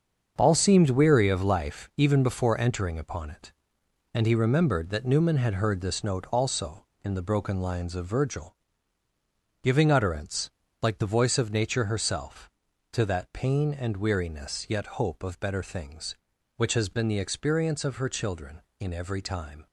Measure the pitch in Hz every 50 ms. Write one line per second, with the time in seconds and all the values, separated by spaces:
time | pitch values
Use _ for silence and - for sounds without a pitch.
0 | _ _ _ _ _ _ _ - 120 147 165 - - 202 196 185 170 135 120 127
1 | 151 160 151 120 101 98 95 90 95 98 98 85 76 73 - - - - _ -
2 | 143 143 143 139 131 123 - - 127 117 110 - 120 123 - - 98 87 80 80
3 | 78 - - 87 78 76 80 - - - _ _ _ _ _ _ _ _ _ _
4 | _ _ - 117 113 113 117 113 113 110 127 160 180 143 92 82 85 87 101 110
5 | 123 127 135 151 170 170 156 139 123 117 98 95 107 107 101 92 92 92 90 -
6 | - 107 95 92 - - - 120 131 135 - - 98 80 80 - _ _ _ _
7 | - 101 98 92 87 90 107 104 101 - 98 95 92 90 90 87 87 87 87 90
8 | 87 90 104 131 147 123 - - 85 - _ _ _ _ _ _ _ _ _ _
9 | _ _ _ _ _ _ _ _ _ _ _ _ - 127 127 147 160 151 147 131
10 | 110 92 80 78 76 - - - - - _ _ _ _ _ _ - 113 107 _
11 | 117 98 107 117 123 123 - - 123 104 107 110 110 - - 131 113 98 113 107
12 | - - 101 78 65 - - - - _ _ _ _ _ _ _ _ _ - -
13 | 113 101 95 90 - _ - - - 127 139 143 151 151 143 139 127 113 104 95
14 | 104 110 104 92 87 82 78 73 71 - - - - - 110 104 98 - - -
15 | - 92 80 _ - 92 87 _ - 101 95 95 82 - - 95 76 69 76 78
16 | - - - _ _ _ _ _ _ _ _ - 117 - - 120 107 95 - 117
17 | 113 110 107 101 95 - - - - 147 156 165 165 160 151 - - 143 123 120
18 | 127 - - - - 104 90 82 73 71 76 - _ _ _ _ 98 92 85 85
19 | 90 90 98 98 95 - 98 90 80 73 73 76 73 _